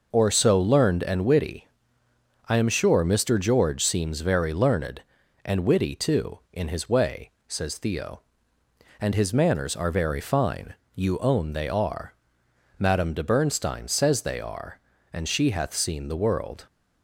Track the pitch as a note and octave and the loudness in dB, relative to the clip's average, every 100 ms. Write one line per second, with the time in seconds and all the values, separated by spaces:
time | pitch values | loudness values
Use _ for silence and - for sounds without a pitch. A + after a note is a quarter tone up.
0 | _ A#2 A2 - A#2 F#2+ F#2+ C#3+ A2+ F2 | _ 2 4 4 4 4 4 4 4 2
1 | E2 F#2 G2 D3 - - _ _ _ _ | 0 -2 2 2 0 -10 _ _ _ _
2 | _ _ _ _ - A#2 A#2 - G3+ A#2+ | _ _ _ _ 0 2 2 2 4 4
3 | E2+ G#2 - A2+ F#2 B2+ E2+ C#2 - F#2 | 4 2 2 0 4 2 2 0 -2 -2
4 | D#2+ D#2 E2+ F#2 D#2+ D#2+ C3 F#2+ C2+ B1+ | -2 -2 0 0 0 0 2 0 -4 -12
5 | _ _ _ _ - G2 F2+ F3+ E2+ C#2 | _ _ _ _ -4 -2 2 2 0 -4
6 | - D3 - - _ - E2 E2+ - B2 | -2 -2 -2 -12 _ -8 -6 -6 0 0
7 | D#2+ - - _ _ - D#2 - A2+ E2 | 0 -4 -16 _ _ -8 -8 -6 -4 -4
8 | G1+ - _ _ _ _ _ _ _ - | -8 -14 _ _ _ _ _ _ _ -4
9 | G#2+ G2 G2 A#2+ E3+ F2 C#2 - F2 F2 | -2 0 2 2 2 2 -2 -2 0 0
10 | D#2+ C#2+ - C#3 G#2+ G1+ - - _ - | 0 -2 0 0 0 -4 -12 -18 _ -4
11 | F#2+ F2+ B2+ B2+ D#2 D#2 D2+ G2 F#2+ - | -2 0 0 0 -2 -4 -2 -2 -2 -4
12 | - _ _ _ _ _ _ _ F#2+ F#2 | -12 _ _ _ _ _ _ _ 0 2
13 | E2 D2+ D#2 C3+ D#3 - D2+ A#1+ A1+ - | 0 -2 0 2 2 -2 -4 -6 -6 0
14 | C#3+ C#3 C2+ B1+ A1 G#1+ - - _ _ | 2 2 -2 -6 -8 -10 -14 -16 _ _
15 | _ E2+ D#2+ - D3 F2 C#2+ - - D2+ | _ -8 -4 0 0 0 -4 -4 -4 -4
16 | C#2+ D#2+ A2 E2 - - - _ _ _ | -6 -2 0 0 -4 -12 -18 _ _ _